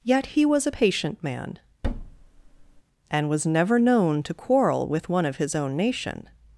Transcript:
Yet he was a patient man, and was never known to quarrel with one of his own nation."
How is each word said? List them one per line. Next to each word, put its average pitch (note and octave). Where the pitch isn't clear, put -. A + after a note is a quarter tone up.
Yet C4
he D4+
was D4
a D4
patient -
man, B2+
and D3+
was D3+
never E3+
known G3
to -
quarrel E3+
with D#3
one F3
of C3+
his C#3+
own C#3
nation." E3